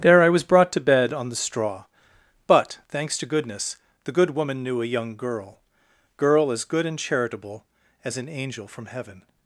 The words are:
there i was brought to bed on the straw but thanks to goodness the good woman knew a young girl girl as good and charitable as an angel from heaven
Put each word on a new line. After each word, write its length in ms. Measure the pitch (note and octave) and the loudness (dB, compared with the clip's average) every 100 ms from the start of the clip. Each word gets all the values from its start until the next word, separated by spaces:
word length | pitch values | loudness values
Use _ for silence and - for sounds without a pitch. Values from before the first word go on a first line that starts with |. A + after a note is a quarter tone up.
there 220 | F3 F3 | 8 6
i 60 | E3+ | 6
was 140 | F3 | 4
brought 280 | - F3+ F3+ | 4 4 4
to 160 | D#3+ C3 | 2 4
bed 260 | C3+ B2 | 4 4
on 160 | D3 B2 | -2 -8
the 60 | |
straw 480 | A#2 - A#2+ G#2+ G2 - _ _ _ _ _ - | -8 -6 -4 -4 -6 -18 _ _ _ _ _ 4
but 320 | E3 - - _ | 4 4 -14 _
thanks 300 | D3 D3+ - | -8 -6 -8
to 80 | B2+ | -4
goodness 500 | D3+ B2 G2+ - - _ _ | -4 -4 -10 -12 -12 _ _
the 60 | - | -6
good 200 | D3+ F3+ | 0 0
woman 320 | C#3+ D3 C3+ | 0 -4 -4
knew 180 | B2+ B2 | -4 -4
a 100 | A#2 | -2
young 240 | A#2+ A#2 | -4 -4
girl 440 | A2 B2 A2+ G2 _ _ _ _ _ _ - | -8 -8 -8 -10 _ _ _ _ _ _ -2
girl 340 | C#3+ D3+ C#3+ | 2 4 2
as 120 | A2+ | -2
good 240 | - D#3+ E3 | -4 -4 -4
and 100 | D#3 | -6
charitable 680 | - C#3 A#2+ A2 G2+ G#2+ _ _ _ _ | -4 -2 -2 -6 -14 -16 _ _ _ _
as 140 | C3 B2+ | -10 -8
an 100 | C3 | -10
angel 400 | D3 C3+ A2+ G2+ | -10 -10 -10 -14
from 200 | - G#2+ | -16 -12
heaven 340 | B2+ A2 F#2 _ _ | -12 -12 -18 _ _